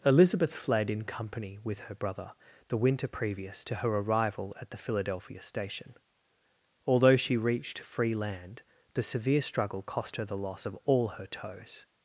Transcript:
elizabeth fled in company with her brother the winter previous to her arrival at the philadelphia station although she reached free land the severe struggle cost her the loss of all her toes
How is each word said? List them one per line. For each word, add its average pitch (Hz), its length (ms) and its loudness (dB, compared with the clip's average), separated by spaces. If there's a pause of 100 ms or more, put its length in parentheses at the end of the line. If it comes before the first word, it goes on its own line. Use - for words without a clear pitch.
elizabeth 165 520 6
fled 107 340 0
in 107 140 -2
company 104 600 -8
with 107 180 -4
her - 120 -12
brother 95 380 -6 (380)
the 120 80 0
winter 127 300 4
previous 98 560 -6
to - 140 -6
her 117 140 0
arrival 104 720 0
at - 100 -12
the 110 60 -10
philadelphia 98 640 -4
station - 520 -8 (960)
although 131 300 8
she 127 180 0
reached 120 460 -2
free 113 340 -2
land 101 460 -6 (320)
the 123 100 0
severe 131 380 2
struggle 104 420 -2
cost - 360 -6
her 110 80 -4
the 101 120 -6
loss 95 300 -6
of 101 180 -6
all 123 260 4
her 98 160 -10
toes - 600 -12 (180)